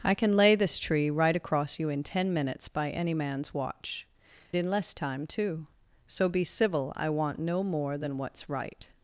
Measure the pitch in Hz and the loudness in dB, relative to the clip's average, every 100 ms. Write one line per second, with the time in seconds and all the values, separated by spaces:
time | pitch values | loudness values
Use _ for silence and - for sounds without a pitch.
0 | 196 196 214 202 208 214 190 - - 156 | 2 4 4 8 8 8 4 0 0 2
1 | 151 147 160 165 - 147 147 - 156 143 | 2 2 2 2 0 0 0 -2 -2 -2
2 | 147 190 185 165 135 - - 156 147 - | -2 0 2 2 0 -4 -6 -4 -4 -2
3 | 170 160 143 139 147 147 131 - - - | 0 0 0 -4 -6 -4 -6 -6 -10 -12
4 | - _ _ - - 175 180 202 - - | -12 _ _ -20 -4 -2 0 0 -2 -4
5 | 143 135 156 - 208 160 151 _ _ _ | -4 -4 -6 -2 -2 -4 -10 _ _ _
6 | _ - 185 180 175 - 214 160 135 - | _ -2 0 2 -2 2 2 2 -2 -4
7 | 156 151 151 - 165 180 196 160 143 143 | -2 0 -2 -2 -2 -2 0 -2 -2 -4
8 | 147 135 135 - - 135 - - - - | -4 -4 -6 -8 -6 -6 -6 -12 -20 -20